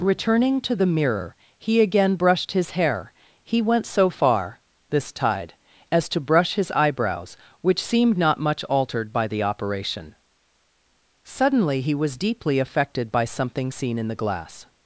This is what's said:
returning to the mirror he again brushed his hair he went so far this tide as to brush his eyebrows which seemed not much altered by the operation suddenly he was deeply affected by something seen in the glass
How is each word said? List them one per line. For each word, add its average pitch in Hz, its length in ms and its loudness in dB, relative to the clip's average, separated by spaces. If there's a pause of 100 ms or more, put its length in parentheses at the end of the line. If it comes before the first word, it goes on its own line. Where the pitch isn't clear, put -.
returning 226 600 2
to 254 140 -2
the 196 120 2
mirror 127 480 0 (220)
he 226 220 0
again 196 360 4
brushed 180 380 2
his 185 180 0
hair 127 420 -2 (300)
he 233 180 0
went 226 240 2
so 190 240 2
far 110 520 0 (280)
this 147 220 -2
tide 98 420 -2 (380)
as 165 180 2
to - 100 -2
brush 156 360 2
his 196 160 -4
eyebrows 120 680 -2 (240)
which 180 220 0
seemed 233 340 2
not 165 220 2
much 151 240 -2
altered 123 480 -2
by 113 160 -2
the 104 160 -2
operation 101 720 -6 (1080)
suddenly 220 580 2
he 147 120 -2
was 143 240 -2
deeply 156 440 -2
affected 131 520 -2
by 117 140 0
something 131 460 -4
seen 120 260 -4
in 113 100 -2
the 113 80 -4
glass 98 520 -6 (200)